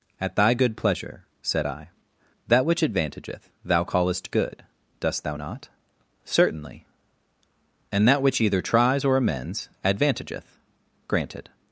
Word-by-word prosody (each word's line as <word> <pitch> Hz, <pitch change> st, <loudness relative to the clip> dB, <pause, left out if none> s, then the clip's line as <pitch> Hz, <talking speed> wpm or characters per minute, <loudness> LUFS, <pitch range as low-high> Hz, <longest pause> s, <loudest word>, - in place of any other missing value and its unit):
'At 95 Hz, -1 st, -4 dB
thy 105 Hz, +4 st, +5 dB
good 125 Hz, -3 st, +1 dB
pleasure,' -, -, -3 dB, 0.2 s
said -, -, 0 dB
I. -, -, -8 dB, 0.6 s
'That 125 Hz, +2 st, +5 dB
which 170 Hz, +1 st, +1 dB
advantageth 80 Hz, -, -3 dB, 0.2 s
thou 85 Hz, -1 st, +3 dB
callest 90 Hz, 0 st, -1 dB
good, -, -, -2 dB, 0.4 s
dost -, -, -1 dB
thou 75 Hz, -, -4 dB
not?' 75 Hz, 0 st, -9 dB, 0.5 s
'Certainly.' 75 Hz, -5 st, 0 dB, 1.1 s
'And 105 Hz, +3 st, +3 dB
that 135 Hz, +1 st, +5 dB
which 135 Hz, -3 st, +3 dB
either 100 Hz, -4 st, +2 dB
tries 125 Hz, +4 st, +3 dB
or 130 Hz, -1 st, +4 dB
amends 70 Hz, -, -2 dB
advantageth?' 100 Hz, +9 st, -1 dB, 0.5 s
'Granted.' -, -, -3 dB
105 Hz, 130 wpm, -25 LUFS, 90-130 Hz, 1.1 s, thy